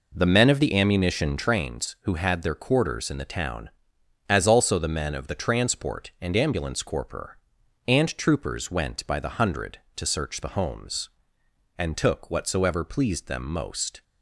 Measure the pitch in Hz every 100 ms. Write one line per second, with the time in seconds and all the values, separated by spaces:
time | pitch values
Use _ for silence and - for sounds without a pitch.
0 | _ - 90 95 127 139 147 98 98 101
1 | 90 - 73 69 - 110 67 58 - -
2 | - 85 92 87 82 78 - 131 87 57
3 | - 69 69 - 71 57 55 _ _ _
4 | _ _ - 101 95 120 - 95 80 78
5 | 76 69 65 - - 117 120 - - -
6 | - _ 90 98 151 98 69 64 - 73
7 | - 50 50 - _ _ _ _ - 131
8 | 160 - - 147 73 58 - 87 69 -
9 | - 71 69 - 110 67 50 - _ -
10 | - - 69 - 65 101 82 55 50 -
11 | - _ _ _ _ _ _ - 85 78
12 | 117 80 - 85 - 95 92 85 80 -
13 | 127 82 - 62 65 82 50 - - -
14 | _ _